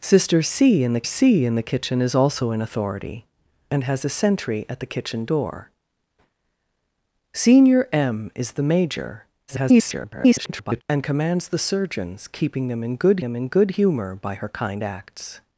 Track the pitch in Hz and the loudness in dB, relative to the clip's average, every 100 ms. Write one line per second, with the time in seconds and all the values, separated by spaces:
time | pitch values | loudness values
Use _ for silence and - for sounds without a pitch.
0 | - 190 - 165 151 - 269 190 123 120 | 4 4 4 0 0 2 4 4 2 0
1 | - - 269 202 120 117 - 127 - 123 | -4 2 4 4 2 0 -2 -4 -2 0
2 | 127 131 139 - 120 110 110 117 101 98 | 2 4 2 2 -2 -2 -4 -4 -4 -6
3 | 92 120 _ _ _ _ _ 147 127 135 | -10 -12 _ _ _ _ _ -4 -2 -4
4 | 143 - 208 196 - 107 - - - 131 | -4 0 0 0 -2 -6 -6 -10 -8 -8
5 | - 113 113 156 104 85 - _ _ _ | -6 -8 -2 -2 -2 -8 -18 _ _ _
6 | _ _ _ _ _ _ _ _ _ _ | _ _ _ _ _ _ _ _ _ _
7 | _ _ _ - 233 262 262 254 - 151 | _ _ _ 0 6 8 8 6 2 0
8 | 135 110 107 - 120 - 143 175 170 - | 0 -2 -6 -8 -6 -2 0 2 0 -4
9 | - 113 _ _ - 131 131 233 - 67 | -10 -12 _ _ -10 -4 4 4 4 -8
10 | - - 254 240 - - - 117 - 147 | -10 0 2 2 -2 -10 -6 -6 -2 -2
11 | 135 139 156 180 - 175 - 196 196 - | 0 -2 0 -2 -2 -4 -2 -2 -2 -6
12 | 87 98 - - 147 135 127 117 117 123 | -8 -10 -16 -4 -4 -2 -4 -4 -4 0
13 | 180 190 123 120 127 185 202 185 202 135 | 2 2 -2 -4 -2 0 0 2 2 2
14 | 95 98 101 98 104 - 110 101 107 92 | -4 -8 -8 -8 -10 -6 -6 -4 -6 -8
15 | - - - - _ | -14 -18 -16 -18 _